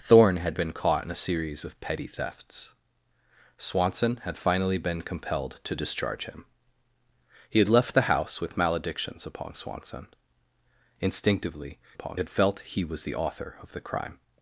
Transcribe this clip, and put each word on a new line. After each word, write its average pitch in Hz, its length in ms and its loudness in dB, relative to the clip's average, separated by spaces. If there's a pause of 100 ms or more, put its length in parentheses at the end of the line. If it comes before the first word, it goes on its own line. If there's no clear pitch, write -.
Thorne 107 360 8
had 85 180 -2
been 80 180 -2
caught 78 320 2
in 85 60 -8
a 85 40 -4
series 80 480 -2
of - 160 -10
petty - 280 -6
thefts. - 640 -8 (840)
Swanson 98 680 0
had 87 140 -8
finally 92 420 2
been 85 240 -4
compelled 71 600 -6
to - 120 -4
discharge - 500 -4
him. - 200 -14 (1040)
He 110 100 4
had 101 100 6
left 117 240 4
the - 80 4
house - 400 0
with - 160 -6
maledictions 85 680 -2
upon - 260 -10
Swanson. - 540 -8 (920)
Instinctively 82 760 -2 (140)
upon - 260 -10
had - 160 -4
felt 98 300 2
he - 240 -4
was 80 180 -6
the - 140 -6
author - 440 -6
of - 120 -18
the 87 80 -8
crime. - 380 -8 (240)